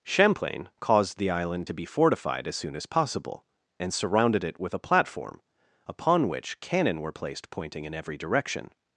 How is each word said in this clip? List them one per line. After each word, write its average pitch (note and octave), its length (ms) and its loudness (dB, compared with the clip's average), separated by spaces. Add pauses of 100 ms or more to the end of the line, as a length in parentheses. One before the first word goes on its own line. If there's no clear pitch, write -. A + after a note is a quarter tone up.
Champlain - 640 2 (100)
caused G#2 380 4
the G2 120 0
island F2 380 -2
to F#2 80 -6
be E2+ 120 -6
fortified B2 640 2
as D#3 80 -4
soon C#2+ 200 -6
as D2+ 100 -8
possible, G#2 580 -2 (360)
and F2+ 140 -2
surrounded G#2 500 4
it E2 160 -6
with F2+ 140 -4
a F#2 60 -6
platform, - 640 -2 (460)
upon D#3+ 400 2
which C#2 320 -6
cannon E2 420 0
were D#2 100 -4
placed - 400 -8
pointing D#2 360 -8
in D#2 80 -8
every D#2 240 -8
direction. - 540 -2 (240)